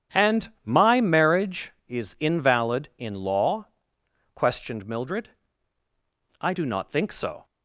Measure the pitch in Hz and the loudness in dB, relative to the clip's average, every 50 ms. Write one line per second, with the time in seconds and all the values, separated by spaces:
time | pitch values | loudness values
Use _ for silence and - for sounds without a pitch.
0 | _ _ - 190 208 214 220 226 - - _ _ _ 107 120 156 202 226 240 254 | _ _ 0 2 2 2 2 -2 -4 -6 _ _ _ 2 4 4 6 6 4 4
1 | 240 185 160 160 156 156 165 185 202 196 180 - - - _ _ _ _ 123 120 | 2 4 4 4 4 4 2 2 0 -4 -6 -12 -12 -14 _ _ _ _ -6 -6
2 | 110 98 - _ 151 156 170 170 131 135 123 120 117 117 120 131 151 - _ _ | -6 -8 -8 _ -2 0 0 2 4 4 4 4 2 0 -2 -4 -4 -8 _ _
3 | 127 110 101 98 95 95 98 98 107 147 196 220 202 _ _ _ _ _ _ _ | -10 -8 -8 -4 -4 -2 0 2 2 0 0 -4 -8 _ _ _ _ _ _ _
4 | _ _ _ _ _ _ _ - - 123 - - - - 117 110 95 107 117 117 | _ _ _ _ _ _ _ 0 0 0 0 -2 -10 -10 -10 -10 -8 -8 -6 -6
5 | 127 135 180 226 220 - _ _ _ _ _ _ _ _ _ _ _ _ _ _ | -6 -6 -6 -8 -8 -10 _ _ _ _ _ _ _ _ _ _ _ _ _ _
6 | _ _ _ _ _ _ _ _ - 175 185 180 160 131 104 95 - _ - 147 | _ _ _ _ _ _ _ _ -4 -4 -2 -2 -4 -2 -2 -4 -6 _ -2 -2
7 | 202 - - - - 87 78 85 - _ _ _ | -2 -2 -6 -6 -6 -6 -8 -10 -18 _ _ _